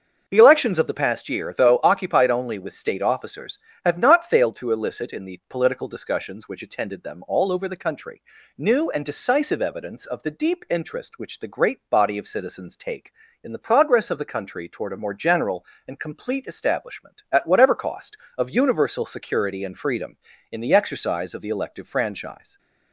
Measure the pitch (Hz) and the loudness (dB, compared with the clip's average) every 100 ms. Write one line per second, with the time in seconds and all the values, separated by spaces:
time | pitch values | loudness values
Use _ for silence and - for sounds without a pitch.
0 | _ _ _ 196 240 311 233 160 147 - | _ _ _ 8 10 10 4 0 0 0
1 | 135 113 - 113 82 95 123 123 165 196 | -2 -2 -4 -4 -4 4 6 6 4 2
2 | 180 151 127 120 127 104 92 - - 95 | 2 4 4 2 -2 -6 -8 -6 -4 0
3 | 101 127 104 80 67 - _ _ 175 170 | 0 -2 -6 -12 -12 -14 _ _ -2 2
4 | 240 339 - 147 117 104 123 110 107 - | 6 6 6 4 4 0 -2 0 -2 -4
5 | 117 107 95 90 _ 127 127 127 127 - | -8 -8 -10 -14 _ 0 0 0 -8 -8
6 | - 90 - 92 - 92 101 - 107 95 | -4 -4 -4 -14 -12 -12 -10 -8 -8 -8
7 | 82 82 - 104 196 180 185 180 170 147 | -10 -14 -2 0 0 -2 -4 -4 -6 -6
8 | - - _ - _ - 165 262 320 147 | -12 -16 _ -20 _ -4 0 2 0 -4
9 | 147 - - 277 285 139 92 80 82 117 | -2 0 2 2 0 0 -2 -4 -10 -8
10 | - 123 156 151 311 349 - 170 160 - | -6 -6 -8 -2 -2 -2 -4 -4 -4 -8
11 | - - 104 - 107 - 185 269 _ 110 | -10 -10 -10 -10 -10 0 0 0 _ 2
12 | 104 104 101 107 90 - 90 - - 71 | 4 0 -4 -6 -6 -10 -14 -10 -8 -8
13 | - _ _ _ - 113 - 247 302 240 | -12 _ _ _ -12 -12 2 4 6 4
14 | - 147 147 120 98 92 87 - 104 95 | 2 -6 -4 -6 -6 -10 -12 -8 -8 -6
15 | 107 101 160 175 110 90 _ - - 135 | -6 -2 2 2 2 -4 _ -20 -18 -12
16 | 156 151 - 269 262 - 117 90 - - | -12 -10 -6 -6 -4 -2 0 0 -4 -16
17 | - _ _ 135 160 196 262 - 85 - | -18 _ _ 0 2 4 4 4 -4 -8
18 | - - - - 127 170 285 170 135 - | -12 -14 -14 -6 0 2 2 2 0 -2
19 | - - - 123 101 95 95 92 143 117 | -6 -8 -4 -2 -2 -4 -8 -6 -4 -4
20 | 78 _ _ _ _ 110 120 190 202 - | -6 _ _ _ _ -8 2 2 2 -6
21 | 104 87 92 101 104 104 82 - 90 135 | -4 -4 -4 -8 -6 -4 -4 -8 -6 -4
22 | 110 98 73 - - - _ _ _ | -4 -6 -12 -14 -20 -20 _ _ _